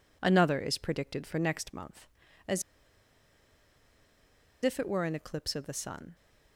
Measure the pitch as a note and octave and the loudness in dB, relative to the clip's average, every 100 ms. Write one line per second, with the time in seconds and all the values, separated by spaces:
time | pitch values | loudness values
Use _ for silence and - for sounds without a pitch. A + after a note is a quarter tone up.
0 | _ _ F#3 F#3 E3 C#3 - - - D3+ | _ _ 6 8 8 4 -2 -4 -2 -4
1 | C#3+ C#3+ D#3 D#3+ E3 D#3 - - F2 - | -4 -6 -4 0 0 0 -8 -10 -14 -16
2 | - _ - - - F#3+ - _ _ _ | -20 _ -20 -16 -4 -4 -4 _ _ _
3 | _ _ _ _ _ _ _ _ _ _ | _ _ _ _ _ _ _ _ _ _
4 | _ _ _ _ _ _ B3+ - - G3 | _ _ _ _ _ _ 0 0 -2 0
5 | E3+ D#3 - D#3 - D3+ C#3+ C#3 - - | 0 -4 -6 -6 -6 -6 -6 -8 -8 -10
6 | - E3+ _ _ _ | -14 -20 _ _ _